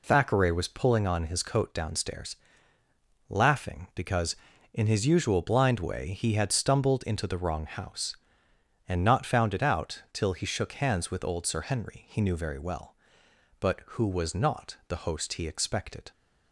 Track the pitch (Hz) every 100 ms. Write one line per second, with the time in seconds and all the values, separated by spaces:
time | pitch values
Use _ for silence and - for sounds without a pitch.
0 | - 131 135 104 90 85 - - 127 113
1 | 98 85 80 87 - 113 - - 80 85
2 | - - - - _ _ _ _ _ _
3 | _ _ _ 98 127 143 - 73 87 -
4 | 87 90 85 - - _ _ - 107 107
5 | 123 170 123 92 85 117 131 113 78 53
6 | 69 101 117 107 104 - - 139 135 131
7 | - 107 98 90 87 78 78 - 95 -
8 | - - _ _ _ _ _ _ - 90
9 | 98 127 - 123 113 98 143 87 - -
10 | - - 101 90 101 - 104 - 139 95
11 | - 90 - 87 - 80 - 131 80 -
12 | _ - 101 85 82 69 87 87 - _
13 | _ _ _ _ _ _ 98 - - -
14 | 110 90 82 92 147 - - - _ 87
15 | - 78 - - 80 - - 104 - -
16 | - _ _ _ _